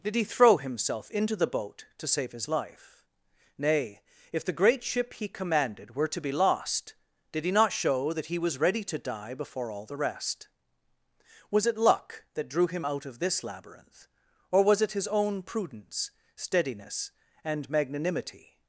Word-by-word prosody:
Did 210 +2 -3
he 235 - +4
throw 230 -1 +8
himself 125 -5 -3
into 215 +1 0
the 180 - +2
boat 105 - -6
to 155 - -7
save 140 -3 +2
his 120 -3 -5
life? - - -5 0.5
Nay, 140 -8 +1 0.3
if 160 - -1
the 185 - -2
great 230 - +5
ship 245 0 -1
he 210 - -5
commanded 150 - -1
were 150 +3 +1
to 175 +3 -5
be 140 -3 -3
lost, 190 - +1 0.4
did 155 +1 -3
he 180 - +1
not 215 +1 +6
show 135 0 +1
that 160 -2 -4
he 170 +2 -3
was 170 -6 -1
ready 210 +8 +3
to 160 - -3
die 110 -2 -7
before 125 -2 -6
all 105 -1 -8
the 145 +5 -9
rest? 145 - -3 1.0
Was 210 +2 +4
it 230 -2 +2
luck 225 0 +3
that 460 - -5
drew 175 - +3
him 175 -2 -5
out 140 0 -3
of 125 -4 -11
this 185 +1 +1
labyrinth, - - -13 0.4
or 195 +2 +7
was 210 +1 +5
it 215 0 +2
his 200 -2 -1
own 205 -2 0
prudence, 175 - -5 0.2
steadiness, 125 - -2 0.3
and 150 -3 -4
magnanimity? 150 +3 -2
165 Hz, 175 wpm, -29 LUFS, 135-205 Hz, 1.0 s, throw